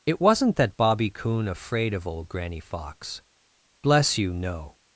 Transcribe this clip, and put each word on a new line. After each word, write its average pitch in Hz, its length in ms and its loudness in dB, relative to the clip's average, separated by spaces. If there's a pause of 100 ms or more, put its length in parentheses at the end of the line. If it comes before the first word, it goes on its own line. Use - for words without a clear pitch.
It 160 120 -2
wasn't 214 360 4
that 120 220 2
Bobby 110 340 2
Coon 113 360 -2
afraid 113 460 -2
of 90 140 -4
old 82 200 -6
Granny 87 320 -6
Fox. - 640 -10 (640)
Bless 147 340 4
you, 95 160 0
no! 90 440 -6 (180)